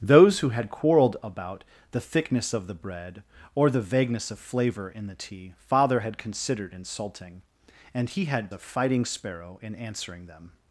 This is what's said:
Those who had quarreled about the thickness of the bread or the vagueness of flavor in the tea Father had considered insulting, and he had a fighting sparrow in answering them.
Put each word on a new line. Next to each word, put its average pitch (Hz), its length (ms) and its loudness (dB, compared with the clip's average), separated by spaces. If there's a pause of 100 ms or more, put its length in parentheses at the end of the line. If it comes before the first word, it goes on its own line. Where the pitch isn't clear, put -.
Those 160 380 10
who 143 100 0
had 113 220 -4
quarreled 151 500 4
about 95 420 -12 (280)
the 120 100 -4
thickness - 520 -2
of 101 140 -4
the 101 60 -10
bread 90 480 -12 (320)
or 143 160 4
the 127 120 0
vagueness 120 500 -2
of 104 80 -12
flavor 117 500 -4
in 104 180 -12
the 98 80 -12
tea 92 380 -16 (160)
Father 131 300 4
had 110 180 -6
considered 104 560 -6
insulting, 92 680 -12 (520)
and 123 160 -2
he 190 180 -4
had 120 260 -4
a 98 80 -12
fighting 127 460 -2
sparrow 87 580 -10
in 107 120 -12
answering 101 520 -12
them. 82 240 -20 (200)